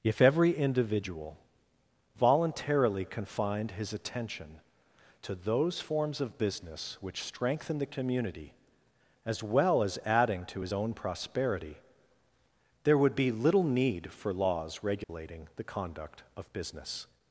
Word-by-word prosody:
If 110 0 +1
every 170 +7 +8
individual 105 - -1 0.8
voluntarily 140 - +4
confined 105 +1 -3
his 105 +2 -6
attention 105 -8 -7 0.6
to 100 - -6
those 115 - 0
forms 150 -2 -2
of 140 -1 -4
business 95 - -4
which - - -6
strengthen 150 +5 -2
the 140 - -1
community 125 - -4 0.7
as 115 -1 -3
well 125 - +4
as 95 -3 -3
adding 110 -4 +3
to 95 - -8
his 95 +2 -4
own 105 +3 -1
prosperity, 75 -7 -3 1.1
there 150 0 +7
would 140 -1 +5
be 130 -2 +3
little 160 - +4
need 130 - +1
for 105 - -4
laws 90 -4 -1
regulating 85 -6 -6
the - - -6
conduct - - -9
of - - -12
business. - - -7
110 Hz, 125 wpm, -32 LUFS, 95-135 Hz, 1.1 s, every